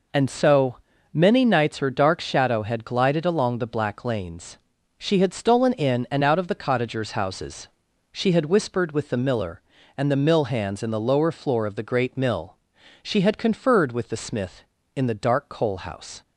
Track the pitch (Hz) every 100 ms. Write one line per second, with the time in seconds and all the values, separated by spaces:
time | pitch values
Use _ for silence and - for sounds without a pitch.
0 | _ 143 135 - 160 143 131 - _ _
1 | _ - 180 254 247 170 151 - 135 131
2 | 143 170 - 156 127 113 104 117 113 123
3 | 131 151 170 165 123 120 117 117 107 -
4 | 123 110 90 82 - - _ _ _ _
5 | - 196 190 - - 240 254 233 143 123
6 | 123 139 143 160 180 151 - 127 120 113
7 | 107 - 95 92 71 - - _ _ _
8 | _ - - 170 147 202 - 190 175 147
9 | - 123 135 120 90 85 _ _ _ -
10 | 143 139 147 165 143 127 101 101 113 110
11 | 113 143 165 - 147 117 107 101 107 123
12 | 127 - 131 95 80 _ _ _ - -
13 | - 214 185 208 226 208 269 226 143 117
14 | - 113 - 113 92 - _ _ _ -
15 | 127 110 127 131 _ - 117 92 90 -
16 | - - _